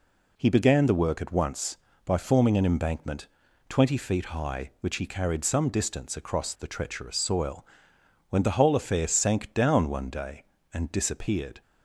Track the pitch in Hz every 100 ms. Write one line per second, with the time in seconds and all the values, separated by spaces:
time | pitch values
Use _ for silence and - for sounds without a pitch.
0 | _ _ _ _ 120 113 131 143 139 90
1 | 82 78 87 87 73 67 - - _ _
2 | - 90 - 131 120 104 95 82 82 80
3 | - 73 - _ _ _ _ - 135 135
4 | - 92 - 80 73 65 67 _ 92 -
5 | - - 92 80 - 135 151 107 - -
6 | 62 - - 87 - - - - - -
7 | 60 - - 92 71 67 _ - _ _
8 | _ _ _ 95 98 98 147 143 - 90
9 | 80 - 104 107 - - 127 143 76 69
10 | 65 69 69 69 _ _ _ 85 85 98
11 | - - - 95 69 - _ _